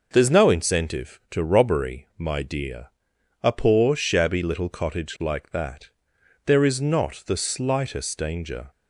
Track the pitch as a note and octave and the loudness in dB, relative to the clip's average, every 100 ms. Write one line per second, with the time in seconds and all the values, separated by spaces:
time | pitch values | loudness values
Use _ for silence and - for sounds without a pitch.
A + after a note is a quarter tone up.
0 | _ B2+ B2 F3 G#3 E2+ - F2+ E2 C2+ | _ 4 6 6 6 4 0 -2 -2 -6
1 | B1+ - _ - D#2+ G2+ B2 D#2 C2 B1+ | -10 -18 _ -6 2 4 4 0 -2 -10
2 | _ _ E2 D2 C#2 D2 C2+ A#1+ B1 _ | _ _ -6 -6 -6 -6 -6 -10 -16 _
3 | _ _ _ _ A#2+ - A#2 A2 A#2+ D3 | _ _ _ _ -2 2 4 6 4 0
4 | - F2+ E2 F#2 E2+ D#2+ F2+ - E2 F2+ | 0 0 2 0 -2 -4 -6 -4 -4 -4
5 | D2+ - D#2+ D2 _ F2 D2 C2 - _ | -8 -6 -4 -4 _ -6 -6 -10 -20 _
6 | _ _ _ _ - C#3+ C#3+ C3 C#3+ D#3+ | _ _ _ _ 0 2 2 0 -2 0
7 | - - - F2+ - - B2+ C3+ C3+ C#2 | -2 -8 -6 -4 -4 -4 -2 -2 -4 -8
8 | - - D#2 E2+ D#2+ B1 C2 _ | -10 -6 -6 -6 -8 -10 -12 _